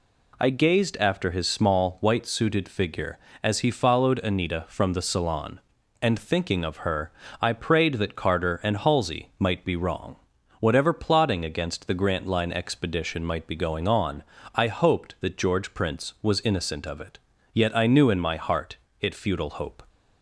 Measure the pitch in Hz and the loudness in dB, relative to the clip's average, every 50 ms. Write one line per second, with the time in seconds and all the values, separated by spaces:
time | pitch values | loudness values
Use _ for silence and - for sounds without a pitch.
0 | _ _ _ _ _ _ - _ 117 135 131 123 156 160 175 202 196 - - - | _ _ _ _ _ _ -6 _ 0 0 2 2 2 4 4 4 2 0 -2 0
1 | 104 101 95 - - 90 85 92 85 - - - 107 101 98 92 92 90 87 - | 0 0 0 0 -2 -2 -2 0 -2 -2 0 2 2 4 4 4 2 0 -2 0
2 | - 107 117 120 - - - - 113 107 104 101 92 - - - 95 82 - - | 0 2 2 0 -2 -6 -4 -2 -2 0 0 -2 -4 -4 -4 -4 -4 -4 -4 -8
3 | 76 - - _ - - - - - 107 104 - - 123 113 - - 127 123 123 | -8 -8 -10 _ -20 -20 -14 -2 -2 0 0 2 0 -2 0 2 2 4 4 4
4 | 131 131 131 - - 107 101 95 87 80 85 80 - - - - 104 92 90 90 | 4 2 2 0 0 -2 -2 0 -2 -2 -4 -6 -6 -8 -2 0 0 0 0 -2
5 | - - - 92 87 82 80 76 71 71 - - _ _ _ _ _ _ _ _ | -4 -2 -2 -2 0 0 -2 -4 -6 -10 -14 -16 _ _ _ _ _ _ _ _
6 | - 117 113 - - - 165 180 175 - 101 90 82 80 78 - - 90 80 76 | 0 0 0 0 -2 -2 -2 -2 0 0 -2 -2 -2 -4 -6 -4 -4 -2 -2 -2
7 | 76 - _ - - - - - - 117 117 - - - 160 160 165 156 139 107 | -4 -8 _ -20 -20 -20 -6 -2 -2 -2 -2 -2 0 2 4 4 4 2 2 -2
8 | 104 - - - - 98 90 87 87 90 87 - - 107 104 101 - 156 151 139 | -4 -4 -4 -2 0 0 2 2 0 -2 -2 -2 -2 -2 -2 0 2 2 2 2
9 | 104 87 78 - - _ _ _ 98 92 92 - _ 92 90 85 87 90 78 - | 0 -2 -8 -10 -12 _ _ _ 0 0 0 -2 _ -4 -4 -2 -2 -4 -4 -6
10 | - - - _ _ _ _ _ _ _ _ _ - 110 117 131 139 170 165 - | -10 -14 -18 _ _ _ _ _ _ _ _ _ 2 4 4 6 4 2 0 -2
11 | - - 165 160 156 - 104 87 82 80 80 90 85 85 - - - - 98 90 | 0 2 4 4 4 2 0 -2 -4 -4 -4 -4 -4 -4 -6 -8 -6 -6 -2 0
12 | 98 98 95 90 - 92 92 87 85 85 82 87 87 - - _ - 85 82 82 | 0 0 0 -2 -2 -2 -2 -2 -2 -2 -4 -6 -6 -8 -8 _ -6 -4 -4 -4
13 | 80 - - 82 82 85 82 82 - - 82 78 85 80 78 78 85 98 117 110 | -4 -4 -6 -6 -4 -4 -4 -6 -6 -8 -6 -4 -2 -2 -2 -2 0 2 2 2
14 | 85 73 71 71 - _ - - - - - - 117 113 - - - 170 120 - | 0 -2 -6 -10 -16 _ -20 -20 -20 -6 -2 0 0 0 0 2 4 4 4 2
15 | - - - _ - 92 - - - 92 90 95 95 - _ - 98 80 71 - | -2 -14 -12 _ -6 -6 -4 0 0 2 2 0 -2 -4 _ -4 -2 -2 -2 -6
16 | - - - _ - 107 101 - - 117 101 90 - - - 73 - 85 73 80 | -10 -14 -12 _ 0 0 0 0 0 0 0 0 -2 -4 -8 -8 -8 -10 -10 -10
17 | - - - - _ _ _ _ _ _ _ 110 110 110 - 113 113 117 127 147 | -12 -16 -18 -20 _ _ _ _ _ _ _ 2 2 2 2 2 4 6 6 8
18 | 147 120 101 90 85 82 80 80 - - 87 76 - - - _ _ _ _ _ | 6 6 4 2 0 0 -2 -2 -2 -2 -2 -2 -2 -8 -18 _ _ _ _ _
19 | - 98 - - - 104 92 82 80 76 - - 76 - - - - _ _ _ | -6 -6 -6 -4 -2 -2 -2 -2 -2 -6 -6 -8 -8 -8 -8 -18 -20 _ _ _
20 | _ _ _ _ | _ _ _ _